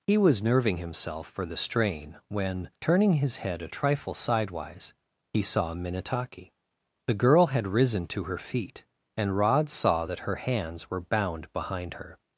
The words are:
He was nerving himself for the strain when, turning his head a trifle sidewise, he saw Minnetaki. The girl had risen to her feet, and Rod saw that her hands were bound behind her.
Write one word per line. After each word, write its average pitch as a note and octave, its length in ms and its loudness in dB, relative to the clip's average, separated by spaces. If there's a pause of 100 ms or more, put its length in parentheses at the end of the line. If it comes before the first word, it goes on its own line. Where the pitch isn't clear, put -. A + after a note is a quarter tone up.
He G#3 100 4
was D#3 240 6
nerving A2+ 360 4
himself E2 500 -6
for - 180 -4
the E2 120 -6
strain E2 600 -2 (100)
when, F#2+ 520 -4
turning F#3+ 340 4
his C#3 240 0
head F2 240 -4
a D#2+ 60 -8
trifle - 460 -2
sidewise, F#2 800 -4 (360)
he G#2 140 0
saw E2 300 0
Minnetaki. F2+ 760 -6 (540)
The A#2 80 0
girl C3 340 6
had B2+ 200 -2
risen G#2+ 400 2
to - 160 -4
her F2 160 -4
feet, - 440 -6 (320)
and G2+ 220 0
Rod B2+ 320 4
saw E2 380 2
that F2 140 -6
her G2 160 -4
hands F2 540 -4
were F#2 120 -4
bound F2 500 -2
behind F2 440 -6
her. - 240 -14 (180)